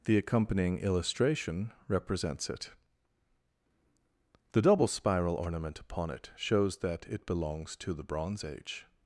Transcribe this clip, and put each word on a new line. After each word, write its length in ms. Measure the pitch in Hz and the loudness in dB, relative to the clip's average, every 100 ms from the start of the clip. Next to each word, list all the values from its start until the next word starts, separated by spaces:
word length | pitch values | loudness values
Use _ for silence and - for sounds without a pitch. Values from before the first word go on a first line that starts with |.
The 140 | - 107 | 4 2
accompanying 600 | - 120 110 98 90 90 | 4 2 4 2 2 0
illustration 920 | 98 90 85 - 127 156 - 85 110 - - | 2 0 0 2 2 2 -4 -6 -6 -10 -2
represents 640 | 92 - 92 87 69 - | -2 0 -2 -2 -4 -6
it. 240 | - - - _ _ _ _ _ _ _ _ _ _ _ _ _ _ _ _ _ | -8 -10 -16 _ _ _ _ _ _ _ _ _ _ _ _ _ _ _ _ _
The 80 | 113 | 4
double 280 | 107 185 120 | 6 6 4
spiral 480 | - 107 92 87 | 2 0 2 2
ornament 460 | 85 87 82 80 - | 0 -2 -4 -6 -8
upon 320 | - - 82 | -10 -6 -6
it 200 | 65 - - | -6 -12 -10
shows 420 | - 107 98 - | 2 4 4 0
that 280 | 92 85 - | -4 -4 -8
it 200 | 107 - | -10 -4
belongs 500 | 87 78 78 80 - | -2 -2 -6 -10 -10
to 160 | - | -8
the 120 | 78 | -6
Bronze 400 | 78 76 82 104 | -4 -4 -4 -6
Age. 420 | 78 71 - - - _ | -8 -10 -12 -12 -14 _